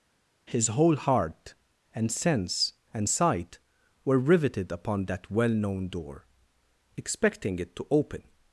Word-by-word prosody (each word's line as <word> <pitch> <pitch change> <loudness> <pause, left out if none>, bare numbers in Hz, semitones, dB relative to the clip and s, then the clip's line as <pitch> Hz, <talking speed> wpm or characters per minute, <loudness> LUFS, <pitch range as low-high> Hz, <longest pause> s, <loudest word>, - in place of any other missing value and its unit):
His 115 -2 +2
whole 155 +8 +4
heart, 130 - -1 0.4
and 115 0 -2
sense, 115 - +1 0.2
and 105 -2 -1
sight, 160 - +1 0.5
were 135 -1 +4
riveted 130 - +3
upon 95 +3 -4
that 90 0 -7
well 115 +3 +2
known 100 -3 -2
door, 80 -7 -11 0.7
expecting 90 - -1
it 90 - -8
to - - -9
open... 150 0 +1
110 Hz, 125 wpm, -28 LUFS, 90-135 Hz, 0.7 s, whole